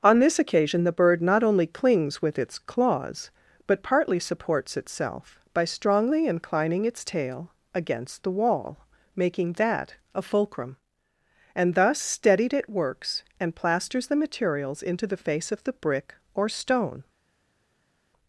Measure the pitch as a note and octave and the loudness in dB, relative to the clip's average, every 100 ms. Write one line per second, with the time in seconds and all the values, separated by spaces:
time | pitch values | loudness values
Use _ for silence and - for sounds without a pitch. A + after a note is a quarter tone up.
0 | G3+ A#3 C#4 - - F3 D3+ F3 F3 E3+ | 8 8 6 4 2 2 2 2 0 4
1 | F3 F3 E3+ G#3 A3+ G3 E3 - B3+ G#3+ | 4 6 2 4 4 2 2 2 2 4
2 | D3 - D#3+ D3 A#2 - - - B3 C#3 | 2 -2 -4 -2 -6 -8 -6 0 0 0
3 | - - - _ _ _ - G3 - C#4 | -4 -12 -16 _ _ _ -2 -2 2 2
4 | - F3+ - E3+ - D3+ - C#3+ - - | 2 -2 -2 -6 -2 -2 -2 -10 -8 -8
5 | C3+ C2 - _ _ E3+ E3+ - G#3 G3+ | -8 -8 -16 _ _ -2 -2 -2 2 2
6 | A#3 D#4 D#4 E3+ - D#3+ D#3+ F3 A3+ - | 2 0 0 -2 -4 -2 0 0 -2 -6
7 | - F3 C3 B2+ E3+ _ _ F#3 D#3+ A#2+ | -6 -4 -4 -8 -14 _ _ -8 -4 -6
8 | C3 - F#3+ F#3 A#3 D#3+ G2+ D3 _ _ | -6 -8 -6 -2 0 0 -4 -14 _ _
9 | _ - F3+ F3 F3 F3 A3 F#3+ - - | _ -4 -2 -2 -4 -2 -2 -2 -6 -16
10 | _ G3 - G#3 G#3 - B2 C3 _ _ | _ -8 -2 0 0 -6 -10 -12 _ _
11 | _ _ _ _ _ - F3+ F3+ G3 D4+ | _ _ _ _ _ 0 2 4 2 2
12 | - - A3 F#3+ A#3+ C#4+ - G3+ C#3 - | -6 2 4 4 2 -2 -4 -4 -4 -4
13 | - - _ _ E3+ - F3 E3+ - B3+ | -8 -8 _ _ -6 -2 -2 -2 -2 -4
14 | - D4 D4+ - G3+ C#3+ C#3 D3 F3+ F3+ | -2 -2 -2 -2 -2 -2 -4 -6 -6 -4
15 | G#3 G3 - D3+ - G#3+ - - D#3 C#3 | -4 -4 -2 -4 -4 -6 -6 -4 -2 -2
16 | - - _ - G#3 - - B3+ F3 - | -6 -20 _ -4 -4 -4 -2 0 0 -8
17 | - _ _ _ _ _ _ _ _ _ | -18 _ _ _ _ _ _ _ _ _
18 | _ _ | _ _